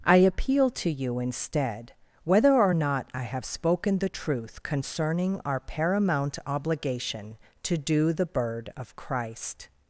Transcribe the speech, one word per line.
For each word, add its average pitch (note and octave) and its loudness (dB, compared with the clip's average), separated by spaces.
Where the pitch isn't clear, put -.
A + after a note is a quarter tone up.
I F3+ 8
appeal C4 4
to F3+ -2
you B2+ -2
instead, B2 -4
whether A3 6
or G#3 4
not D3 0
I C3 -4
have A#2+ -6
spoken F3+ 0
the F#3+ -2
truth - -4
concerning E3 -2
our C3+ -2
paramount E3 0
obligation C3+ -4
to E3+ -2
do D#3 2
the E3 0
bird A#2 -4
of - -12
Christ. - -8